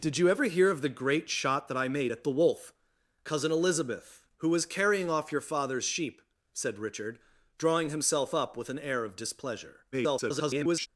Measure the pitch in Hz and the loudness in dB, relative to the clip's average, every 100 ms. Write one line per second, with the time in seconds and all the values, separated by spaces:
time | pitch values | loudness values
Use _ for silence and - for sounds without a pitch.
0 | 160 139 175 208 262 165 190 160 139 117 | -2 4 4 4 2 4 4 4 -2 0
1 | 131 151 165 - 139 139 - 127 131 143 | 2 2 0 -2 0 0 -2 -2 0 0
2 | 123 117 147 131 165 - - _ _ _ | -2 -2 -2 4 4 4 -10 _ _ _
3 | _ _ - 156 151 160 180 165 131 101 | _ _ -6 -2 0 2 2 2 -2 -6
4 | - - _ _ 160 170 160 185 202 202 | -10 -20 _ _ 0 2 0 0 2 2
5 | 175 156 147 147 - 151 135 127 - - | 0 -2 -2 -6 -2 -4 -2 -2 -2 -4
6 | 147 - _ _ _ - 131 104 107 - | -6 -8 _ _ _ -6 -6 -4 -8 -6
7 | 107 120 _ _ _ - 160 165 156 156 | -10 -10 _ _ _ 0 2 2 0 -2
8 | 135 151 127 160 127 120 117 131 143 127 | 0 0 0 -2 -2 -6 -8 -8 -4 -2
9 | 110 98 113 - 135 107 - - _ 135 | -4 -6 -10 -8 -8 -8 -10 -20 _ -2
10 | 127 131 147 139 151 139 156 170 - | 0 0 0 -2 -2 0 0 0 -2